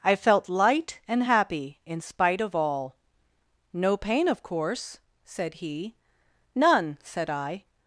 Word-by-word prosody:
I 195 +1 +6
felt 200 -1 +4
light 220 - +2
and 240 +2 +1
happy, 170 - +1
in 165 0 -8
spite 180 +4 +1
of 210 -4 -4
all. 140 -5 -2 0.8
"No 190 +3 +1
pain, 235 - +1
of - - 0
course?" 170 +7 -5 0.2
said 165 -4 -7
he. 170 +5 -8 0.6
"None," 260 - +4
said 165 -3 -5
I. 150 +6 -5
185 Hz, 135 wpm, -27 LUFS, 160-220 Hz, 0.8 s, I